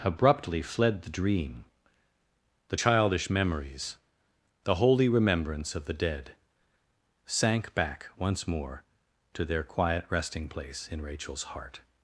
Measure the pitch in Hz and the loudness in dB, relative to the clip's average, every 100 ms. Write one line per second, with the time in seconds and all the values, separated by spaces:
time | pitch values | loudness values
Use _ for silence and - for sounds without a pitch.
0 | 95 82 131 143 - 85 76 - 117 101 | -2 4 4 4 0 -4 -4 2 2 2
1 | 78 78 95 98 71 60 - _ _ _ | -8 -2 0 0 -2 -8 -18 _ _ _
2 | _ _ _ _ _ _ _ 95 123 113 | _ _ _ _ _ _ _ 0 4 6
3 | 107 90 - 98 92 78 67 65 - - | 4 2 0 0 2 -2 -6 -10 -12 -12
4 | _ _ _ _ _ _ - 87 123 131 | _ _ _ _ _ _ -2 4 4 6
5 | 127 117 107 87 76 76 76 85 76 78 | 4 4 4 4 0 -4 -6 -8 -6 -2
6 | 85 71 67 - _ _ _ _ _ _ | -2 -2 -10 -20 _ _ _ _ _ _
7 | _ _ - - 113 113 - - 78 73 | _ _ -8 0 2 2 -2 -2 -2 -4
8 | - - 92 95 - 82 67 69 _ _ | -16 -4 -2 -2 -2 -4 -4 -10 _ _
9 | _ _ _ - 80 80 78 - 85 85 | _ _ _ -6 -2 -2 -2 0 2 0
10 | - 85 76 80 78 82 71 71 - 80 | -2 -4 -2 -8 -8 -10 -10 -14 -10 -8
11 | 73 73 - 69 - - 73 - _ _ | -8 -10 -10 -10 -10 -12 -14 -18 _ _